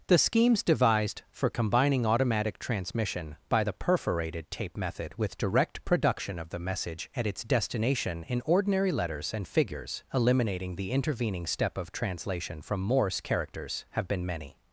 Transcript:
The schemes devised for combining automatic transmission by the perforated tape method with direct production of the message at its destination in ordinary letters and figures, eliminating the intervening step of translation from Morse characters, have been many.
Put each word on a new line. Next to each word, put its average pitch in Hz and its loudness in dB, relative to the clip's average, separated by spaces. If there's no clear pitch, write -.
The 180 8
schemes 226 4
devised 113 4
for - 0
combining 123 4
automatic 110 2
transmission 92 -2
by 110 4
the 101 0
perforated 82 0
tape - -6
method 87 -4
with 107 -2
direct 107 0
production 120 0
of 80 -8
the 87 -6
message 90 -6
at 110 -2
its - -4
destination 110 -2
in 120 -2
ordinary 190 2
letters 85 -4
and 104 -4
figures, 80 -2
eliminating 113 2
the 95 -4
intervening 117 -2
step - -2
of 87 -6
translation 90 -6
from 95 -4
Morse 107 0
characters, 80 -4
have 104 -4
been 90 -2
many. 80 -6